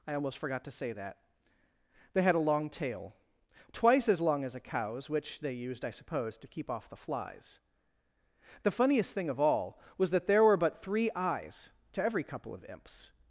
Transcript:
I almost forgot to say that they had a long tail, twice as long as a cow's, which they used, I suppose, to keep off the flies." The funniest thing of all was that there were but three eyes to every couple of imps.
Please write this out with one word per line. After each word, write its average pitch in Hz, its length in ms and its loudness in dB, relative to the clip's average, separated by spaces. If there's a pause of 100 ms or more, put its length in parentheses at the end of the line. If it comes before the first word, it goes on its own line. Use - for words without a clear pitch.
I 151 60 -4
almost 143 240 -2
forgot 131 280 -4
to 139 60 -10
say 123 220 -6
that 98 240 -8 (960)
they 190 80 4
had 180 140 4
a 170 40 2
long 151 300 2
tail, 104 440 -6 (580)
twice 247 380 4
as 180 100 4
long 151 240 2
as 127 120 -8
a 127 40 -10
cow's, 120 500 -4
which 147 300 -2
they 143 140 -4
used, 123 320 -6
I 117 60 -4
suppose, 120 480 -6
to 135 80 -14
keep - 220 -8
off 117 200 -6
the - 60 -14
flies." 98 640 -8 (1040)
The 202 80 2
funniest 262 420 2
thing 180 160 -2
of 127 100 -2
all 120 400 2 (180)
was 185 140 2
that 175 160 2
there 208 160 6
were 214 140 8
but 160 240 0
three 214 340 0
eyes 147 560 -6 (220)
to 196 80 -2
every 208 220 -2
couple 117 300 -10
of 95 120 -14
imps. - 460 -16 (200)